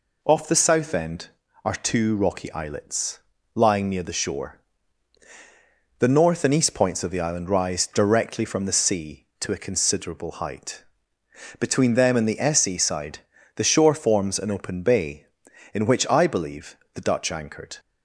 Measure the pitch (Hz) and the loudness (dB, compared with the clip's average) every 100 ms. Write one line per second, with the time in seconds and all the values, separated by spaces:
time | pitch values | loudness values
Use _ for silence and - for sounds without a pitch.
0 | _ _ - 156 - 165 - 160 151 87 | _ _ 2 2 4 2 4 2 2 -4
1 | 80 82 - _ _ _ 104 98 - 120 | -4 -8 -12 _ _ _ -6 -4 -2 0
2 | 110 104 95 - - 80 78 73 _ - | 0 2 0 -2 -10 -10 -8 -10 _ -8
3 | - - _ _ _ 110 113 101 98 95 | -8 -10 _ _ _ 2 4 4 0 -4
4 | 85 85 - 69 67 - _ _ _ _ | -4 -6 -4 -6 -8 -14 _ _ _ _
5 | _ _ - - - _ _ _ _ _ | _ _ -20 -20 -20 _ _ _ _ _
6 | 123 139 170 170 131 151 - - 95 78 | 4 6 4 4 2 2 0 2 0 0
7 | 90 90 82 87 87 98 92 90 - - | -4 -4 -4 -4 0 0 0 -2 -2 0
8 | 101 113 - - 113 101 98 - - 92 | 4 2 0 -4 -4 -4 -2 0 0 -2
9 | 76 76 _ _ - 98 - 92 - 95 | -6 -14 _ _ -6 -6 -6 -2 -2 -2
10 | - 78 85 - 80 67 - - _ _ | -6 -8 -10 -8 -8 -8 -14 -16 _ _
11 | _ _ _ - - - 120 - 127 113 | _ _ _ -20 -20 -6 -2 2 2 4
12 | 127 123 110 104 135 151 - 90 - 80 | 4 4 0 0 0 2 0 -2 -4 -4
13 | 76 - _ _ _ - 110 - 156 131 | -8 -14 _ _ _ -4 2 6 6 4
14 | 113 107 98 95 104 98 - 90 90 120 | 2 2 2 -4 -4 -4 -6 -2 2 2
15 | 76 73 _ _ - - - 101 107 123 | 0 -8 _ _ -20 -20 -8 -2 2 2
16 | - 131 175 101 76 73 - - _ - | 2 2 2 0 -4 -10 -16 -20 _ -6
17 | - 78 - 80 76 - - - _ _ | -2 -2 -4 -8 -10 -16 -16 -18 _ _